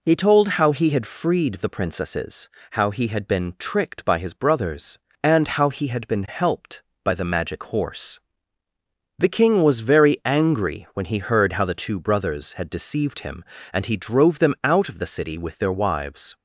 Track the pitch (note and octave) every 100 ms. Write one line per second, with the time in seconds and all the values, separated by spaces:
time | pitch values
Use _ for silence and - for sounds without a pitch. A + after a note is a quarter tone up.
0 | - E3 G3 G#3 G3+ - D#3 C#3 D#3+ C#3
1 | A2+ - E3 F3 D3 F#2 G#2 - F2 -
2 | D#2 - - - - _ - - G#2 G2+
3 | A#2 G#2+ G2 F#2+ F2 - - G#3 F3+ -
4 | - E2+ F2+ - C#3 D#3 F2+ D2 - -
5 | _ _ D3+ D#3+ D3+ - C#3+ - C#3 A#2+
6 | A2+ G#2 G2 - F3 A#2+ _ - _ _
7 | G2+ F2+ F2+ E2+ E2 - - A2+ E2 -
8 | - - _ _ _ _ _ _ _ _
9 | _ - F3 - A3+ G#3+ D#3 A#2+ A2+ D#3
10 | D3 C#3+ B2 C#3+ D#3+ C3+ F2+ D#2 F2+ -
11 | F2 G#2+ F#2+ A2 G2 E2+ F#2 F2 - G2
12 | F#2 G#2 F2+ D2 - - D#2+ F2 - D3+
13 | C#3+ - - D2 - - - F#2+ F#2+ G#2
14 | - A#2+ D#3+ D#3 D3+ D#3 C#3 F3 G3+ F2+
15 | F2 - E2 D#2+ E2+ - G2 F#2+ G2+ D#2
16 | C#2+ - - -